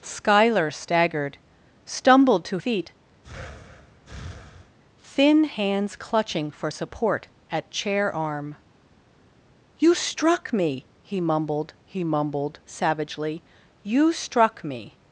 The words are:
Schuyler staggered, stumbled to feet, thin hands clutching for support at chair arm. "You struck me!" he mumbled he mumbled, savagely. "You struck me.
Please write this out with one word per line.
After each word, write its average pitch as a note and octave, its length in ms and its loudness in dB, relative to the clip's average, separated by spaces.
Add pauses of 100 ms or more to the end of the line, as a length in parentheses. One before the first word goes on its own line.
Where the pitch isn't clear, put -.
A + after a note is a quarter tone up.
Schuyler G#3 680 2
staggered, D#3+ 680 -2 (480)
stumbled C4 600 4
to F#3+ 140 -6
feet, G#3 340 -4 (2000)
thin D4+ 420 4
hands G3+ 500 -2
clutching E3+ 560 -2
for D#3 200 -6
support E3 580 -4 (240)
at D#3+ 220 -6
chair G3+ 420 -4
arm. D3+ 400 -6 (1200)
"You E4+ 200 4
struck - 560 -2
me!" D#3+ 340 -2 (140)
he F#3+ 200 -6
mumbled D#3 640 -2
he F#3 200 -8
mumbled, D3 600 -2
savagely. D#3 800 -4 (360)
"You C#4+ 300 2
struck - 500 0
me. B2+ 360 -10 (140)